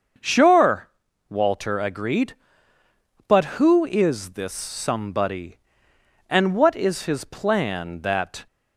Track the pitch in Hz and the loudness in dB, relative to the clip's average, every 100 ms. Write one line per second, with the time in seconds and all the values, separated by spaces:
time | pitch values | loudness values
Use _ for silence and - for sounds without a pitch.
0 | _ _ - - 320 359 196 104 - _ | _ _ -2 6 8 8 6 0 -8 _
1 | _ _ _ 101 104 98 110 101 101 95 | _ _ _ 0 0 0 -4 -4 -4 -6
2 | 107 175 254 - _ _ _ _ _ _ | -4 -2 -4 -8 _ _ _ _ _ _
3 | _ _ _ 202 156 - 311 349 311 214 | _ _ _ 2 2 0 2 4 0 0
4 | 180 117 95 90 95 - - - - 113 | 0 -2 -10 -10 -10 -10 -12 -8 -4 -4
5 | 104 98 98 95 87 _ _ _ _ _ | -4 -2 -2 -4 -12 _ _ _ _ _
6 | _ _ _ 185 190 190 320 330 190 170 | _ _ _ 0 2 2 2 2 -4 -4
7 | - 143 - - 202 214 120 92 85 85 | -6 -6 -8 -8 -2 -2 -2 -6 -8 -8
8 | 92 98 90 - - _ _ | -4 -2 -4 -10 -20 _ _